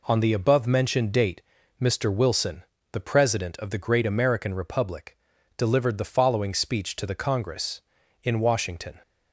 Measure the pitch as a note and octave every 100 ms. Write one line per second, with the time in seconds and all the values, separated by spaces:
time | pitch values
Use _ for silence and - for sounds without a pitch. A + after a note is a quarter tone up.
0 | - A2+ A2 G#2+ F#2 C#3+ A#2 B2+ C3 C3
1 | A2 A#2 G#2+ E2 _ _ _ _ B2 -
2 | G#2+ G2 C3 - F#2+ D#2+ _ _ _ G#2+
3 | - C#3+ C3+ A2+ F2+ - G2+ G#2+ G2 A#2+
4 | A2 G#2 B2+ A#2 G#2 F#2 F2+ - A2+ D#2+
5 | - _ _ _ _ - A#2 B2+ B2 G#2
6 | G#2+ - C3 A2+ G2+ F#2+ - A2+ F#2 -
7 | G2 F#2+ C#3 C3 G2 D#2 - - _ _
8 | _ _ B2 A2+ A#2 A2+ - F2 E2+ -
9 | _ _ _